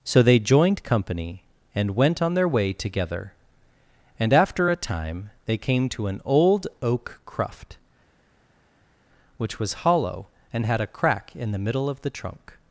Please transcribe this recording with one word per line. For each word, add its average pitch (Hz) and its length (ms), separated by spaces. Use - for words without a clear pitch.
So 127 200
they 120 160
joined 151 440
company 87 600
and 101 200
went 143 260
on 170 120
their 180 140
way 104 260
together, 95 600
and 113 140
after 175 380
a 175 60
time 87 540
they 113 120
came 127 320
to 107 180
an 98 160
old 180 440
oak 120 440
cruft, - 520
which - 220
was - 260
hollow 98 440
and 113 140
had 113 140
a 107 60
crack - 480
in 117 180
the 98 100
middle 131 260
of 139 120
the 143 100
trunk. - 440